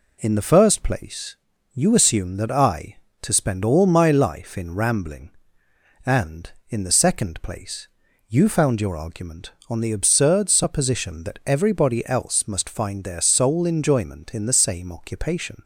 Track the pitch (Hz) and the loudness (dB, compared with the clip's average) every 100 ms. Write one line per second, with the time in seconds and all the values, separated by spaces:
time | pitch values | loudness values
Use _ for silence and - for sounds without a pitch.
0 | _ _ 113 104 - 165 214 - - 104 | _ _ -2 0 4 6 6 4 -2 -4
1 | 110 - - - _ _ _ - 175 233 | -8 -14 -14 -16 _ _ _ -2 4 4
2 | - 110 90 95 113 131 131 80 104 - | 4 2 -2 -4 -2 2 2 0 -12 -18
3 | _ _ - 101 - 92 107 151 196 165 | _ _ -2 0 0 -2 2 4 6 6
4 | 165 143 113 73 - - 85 90 117 113 | 6 4 2 -2 -12 -10 -8 -2 0 -2
5 | 82 67 69 - _ _ _ _ _ _ | -4 -12 -18 -20 _ _ _ _ _ _
6 | - 131 80 80 - - _ 110 92 - | 0 0 0 -10 -16 -20 _ -6 0 2
7 | 180 180 - 80 - 90 - - - _ | 2 0 -8 -8 -12 -12 -12 -16 -16 _
8 | _ _ _ 117 208 - 147 113 104 80 | _ _ _ 2 2 4 2 2 -2 -4
9 | 80 - 87 80 - _ _ 117 113 107 | -10 -10 -14 -14 -20 _ _ -4 -2 -2
10 | - - 143 190 196 - 247 - 127 120 | 2 4 4 4 2 0 0 -2 -2 -2
11 | - 80 82 - - 139 208 196 143 117 | -4 -10 -12 -10 -2 0 0 2 0 0
12 | - 127 - - - 98 - - 104 101 | -2 -4 -2 -4 -4 -6 -6 -4 -4 -4
13 | 95 85 - - 131 165 175 160 151 135 | -8 -2 0 2 2 2 0 0 2 2
14 | 76 69 - 113 107 127 - 87 90 85 | 0 -10 -10 -6 0 0 0 -4 -10 -14
15 | - - - 175 - - | -14 -8 -4 -6 -8 -14